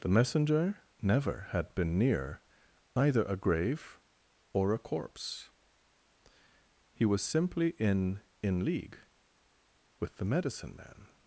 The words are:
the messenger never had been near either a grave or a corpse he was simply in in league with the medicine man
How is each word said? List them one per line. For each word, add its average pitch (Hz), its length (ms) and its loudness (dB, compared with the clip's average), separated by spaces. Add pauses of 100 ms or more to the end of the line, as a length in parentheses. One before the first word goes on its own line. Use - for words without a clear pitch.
the 87 80 -2
messenger 151 720 2 (200)
never 101 480 0
had 82 240 -4
been 85 240 0
near 80 420 0 (540)
either 127 300 4
a 98 120 -2
grave 92 640 0 (560)
or 98 180 2
a 113 60 0
corpse - 720 -10 (1400)
he 120 100 0
was 101 180 4
simply 165 480 0 (100)
in 98 400 0 (200)
in 92 240 0
league 139 340 -4 (1000)
with - 200 -6
the 90 60 -4
medicine 113 520 -2
man - 380 -20 (120)